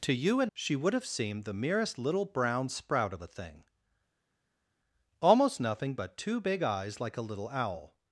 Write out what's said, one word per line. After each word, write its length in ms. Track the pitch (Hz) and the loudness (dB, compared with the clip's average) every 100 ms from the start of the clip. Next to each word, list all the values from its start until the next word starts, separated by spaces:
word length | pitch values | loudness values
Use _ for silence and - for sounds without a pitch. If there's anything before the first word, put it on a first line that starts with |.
To 120 | - | 0
you 280 | 123 160 254 | 2 2 2
and 100 | 247 | 0
she 240 | - - 139 | -2 -2 0
would 180 | 170 | 2
have 120 | 240 - | 0 -2
seemed 380 | - 107 104 | -4 -2 -2
the 100 | 107 | -6
merest 460 | 101 135 208 220 - | -4 0 0 -2 -2
little 260 | 123 185 196 | -2 0 -2
brown 440 | 131 120 120 131 | 0 0 0 -2
sprout 440 | - - 139 104 | -6 0 0 2
of 80 | 90 | -4
a 60 | 85 | -10
thing, 380 | - 85 78 - _ _ _ _ _ _ _ _ _ _ _ _ _ _ _ | -10 -12 -12 -20 _ _ _ _ _ _ _ _ _ _ _ _ _ _ _
almost 380 | 165 233 277 - | 6 8 6 2
nothing 380 | 117 107 139 135 | -2 0 -4 -4
but 200 | 92 - | -6 -6
two 240 | 208 233 | -4 -2
big 220 | 190 190 | -2 0
eyes 380 | 143 98 98 104 | 0 0 -4 -4
like 160 | 117 123 | -6 -4
a 120 | 113 | -6
little 200 | 101 107 | -6 -6
owl. 480 | 135 113 85 76 _ _ | -2 -2 -4 -12 _ _